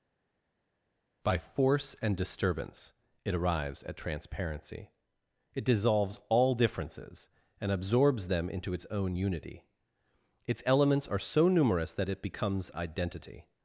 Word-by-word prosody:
By 90 - +2
force 135 - +1
and 105 -4 0
disturbance, 95 0 -2 0.3
it - - -2
arrives 85 -6 -1
at - - -8
transparency. 75 -2 -7 0.6
It - - -4
dissolves 105 -4 +3
all 125 +3 +5
differences, 115 -2 -2 0.3
and 100 - -1
absorbs 110 +3 +3
them 90 -2 -1
into 95 -1 -5
its 90 0 -4
own 95 -3 -2
unity. 90 -3 -4 0.8
Its 120 - -2
elements 140 +2 +4
are 100 - -2
so 155 - +5
numerous 115 - +3
that 95 +3 -2
it 95 0 -5
becomes 100 -2 -3
identity. 85 +1 -6
100 Hz, 125 wpm, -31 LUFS, 90-125 Hz, 0.8 s, all